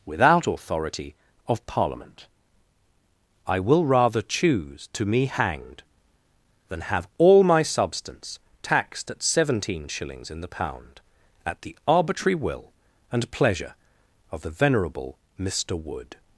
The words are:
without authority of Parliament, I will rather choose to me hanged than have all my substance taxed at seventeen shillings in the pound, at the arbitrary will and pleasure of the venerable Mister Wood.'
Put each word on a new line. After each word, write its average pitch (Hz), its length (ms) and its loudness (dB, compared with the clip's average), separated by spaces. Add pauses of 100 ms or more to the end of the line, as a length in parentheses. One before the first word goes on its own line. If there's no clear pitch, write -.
without 135 420 4
authority 80 680 -6 (320)
of - 180 -2
Parliament, 69 640 -4 (1200)
I 95 120 0
will 143 260 2
rather 123 360 4
choose 87 720 -2
to 110 120 -4
me 117 200 2
hanged 78 580 -4 (880)
than 85 120 -6
have 92 260 -4 (100)
all 196 260 8
my 165 200 4
substance - 760 -4 (220)
taxed - 500 -2
at - 120 -10
seventeen 107 640 0
shillings 67 440 -10
in 80 100 -10
the 90 60 -10
pound, 65 540 -8 (440)
at 85 160 -6
the - 140 -14 (120)
arbitrary 180 480 2
will 92 360 -6 (400)
and 120 200 -2
pleasure 107 420 0 (580)
of 85 120 -10
the 82 100 -10
venerable 80 680 0 (200)
Mister 95 380 -4
Wood.' 73 440 -10 (180)